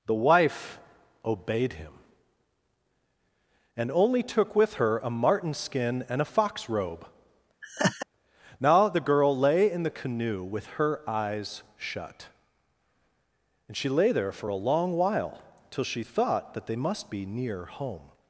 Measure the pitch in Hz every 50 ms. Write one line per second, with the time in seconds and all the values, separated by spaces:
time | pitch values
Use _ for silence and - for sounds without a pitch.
0 | _ - 113 110 113 143 165 175 170 143 - - - - - - - - - _
1 | _ _ _ _ - 113 110 95 - - 110 113 127 127 - 80 80 76 - -
2 | - _ _ _ _ _ _ _ _ _ _ _ _ _ _ _ _ _ _ _
3 | _ _ _ _ _ _ _ _ _ _ _ _ _ _ _ 117 117 123 139 175
4 | 196 240 254 247 240 - - 220 196 220 - 214 214 214 - - 123 110 110 113
5 | - 120 117 117 120 143 202 202 - 160 147 - - - - 135 120 120 123 127
6 | 127 - 123 135 151 - - 220 214 214 - - - - 113 104 95 85 82 -
7 | - - _ _ _ _ _ _ _ _ _ _ - - - - 302 - - -
8 | - _ _ _ _ _ _ _ - - - _ 123 143 165 185 208 208 170 170
9 | 131 139 147 143 143 143 139 127 135 143 156 180 208 208 170 175 170 156 - -
10 | - 135 120 117 117 117 107 92 92 95 104 104 - - - - 156 151 151 -
11 | - 117 110 107 107 104 104 104 101 - - - - _ _ _ - - - 98
12 | 82 73 - - - - _ _ _ _ _ _ _ _ _ _ _ _ _ _
13 | _ _ _ _ _ _ _ _ _ _ _ _ _ - 107 - - 139 131 151
14 | 190 247 208 131 98 98 95 - - 104 101 95 98 123 147 165 175 180 175 165
15 | 180 196 214 147 90 78 - - - - _ _ _ _ - - 123 - - 120
16 | 110 - - - 240 233 131 101 - - - 113 - - 113 117 135 170 208 -
17 | - - 110 101 98 98 104 120 127 120 104 90 87 82 - - 143 127 98 80
18 | 71 71 _ _ _